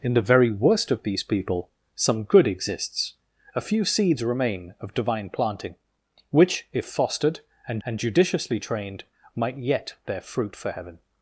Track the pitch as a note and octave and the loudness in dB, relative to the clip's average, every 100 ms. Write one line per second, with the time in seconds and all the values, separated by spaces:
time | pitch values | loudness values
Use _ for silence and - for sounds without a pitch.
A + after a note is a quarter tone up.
0 | B2+ A#2 G#2 B2+ B2 G2+ C3+ G#3+ - A#2 | 2 2 4 6 6 4 2 2 0 -2
1 | G#2+ G2 - G#2 F#2 F2+ - _ _ - | -2 -4 -2 -2 0 -4 -6 _ _ -2
2 | - A2 G#2 G3 B2+ F#2 - F2+ - - | 0 0 6 6 6 -2 -6 -6 -8 -6
3 | - _ _ _ - B2+ - A3 G3 - | -8 _ _ _ -10 -8 -2 0 0 2
4 | G3 C3+ A#2 B2 B2 F#2 F2 - G#2+ - | 2 2 0 0 -2 -2 -10 -14 -6 -2
5 | A2+ A2 G2 - A#2 G2+ G2+ - _ _ | 0 -2 -4 -2 -2 -2 -10 -12 _ _
6 | _ _ _ C#3+ F3+ - - B2 - - | _ _ _ 4 6 4 -4 -6 -4 -2
7 | B2+ - D3 E3+ _ _ - A2+ - A2+ | -2 0 -2 -2 _ _ -8 -6 -6 -4
8 | A#2+ G#2 F#3 D#3+ - A2 - A2+ G2+ G2 | 0 2 2 0 -2 -4 -2 -6 -6 -12
9 | - _ - - A#2 C3+ B2 B2+ - - | -16 _ -12 -4 -4 -4 -2 -2 -4 -16
10 | - F#2+ - - G#2+ - G2+ F#2 F2 E2 | -8 -8 -6 -4 -4 -6 -8 -8 -12 -16
11 | _ _ | _ _